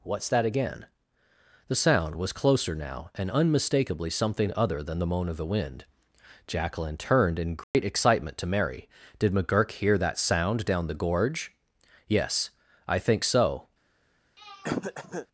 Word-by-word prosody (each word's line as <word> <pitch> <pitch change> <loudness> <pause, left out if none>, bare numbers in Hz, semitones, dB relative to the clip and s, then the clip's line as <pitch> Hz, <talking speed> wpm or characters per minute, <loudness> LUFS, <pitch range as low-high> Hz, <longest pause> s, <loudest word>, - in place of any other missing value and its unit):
What's - - -4
that 120 -2 +3
again?" 130 +2 -2 0.8
The - - -2
sound 80 0 +4
was 95 +3 -4
closer 135 -10 +2
now 75 -4 -9
and 95 -1 -4
unmistakably 140 - +2
something 110 +1 0
other 110 -9 0
than 80 +3 -6
the 85 - -1
moan 90 0 -2
of 80 - -6
the 80 - -5
wind. 80 -9 -4 0.6
Jacqueline 80 -2 -4
turned 105 -7 +3
in 85 -1 -3
great 80 - -1
excitement - - +2
to - - -5
Mary: 100 +1 -2 0.3
"Did 105 -3 +2
McGurk 100 +3 +2
hear 105 0 +3
that 85 -2 -1
sound 105 +7 +1
down 90 -4 0
the 85 - -5
gorge?" 90 - -1 0.5
"Yes. - - +1 0.4
I - - +1
think - - +2
so. - - +2
95 Hz, 145 wpm, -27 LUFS, 85-110 Hz, 0.8 s, sound